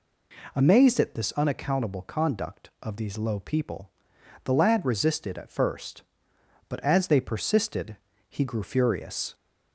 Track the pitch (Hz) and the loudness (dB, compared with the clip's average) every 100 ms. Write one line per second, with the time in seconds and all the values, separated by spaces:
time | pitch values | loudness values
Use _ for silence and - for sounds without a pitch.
0 | _ _ _ - - 135 139 214 269 - | _ _ _ -20 -8 2 6 8 6 4
1 | 117 - 107 - 151 - - 135 113 95 | 0 -2 -4 0 0 -2 -4 -2 -2 -6
2 | - - 160 104 82 - - _ 110 104 | -6 -2 -2 -2 -6 -10 -20 _ -10 -6
3 | 107 101 110 104 - 156 - 82 98 _ | -6 -4 -4 -4 -2 -4 -4 -10 -12 _
4 | _ _ - - - 131 190 226 151 110 | _ _ -20 -12 0 2 4 2 0 0
5 | 156 - 101 90 95 - 113 - - - | 0 -2 -6 -8 -8 0 0 0 -12 -18
6 | _ _ _ _ _ _ _ - 139 180 | _ _ _ _ _ _ _ -6 2 2
7 | 180 139 - 110 - 214 - 95 92 107 | 4 2 2 -6 0 0 0 -6 -6 -12
8 | _ _ _ - 135 113 98 127 123 87 | _ _ _ -4 -2 -2 -2 2 2 0
9 | 90 - - - _ _ _ | -6 -10 -10 -12 _ _ _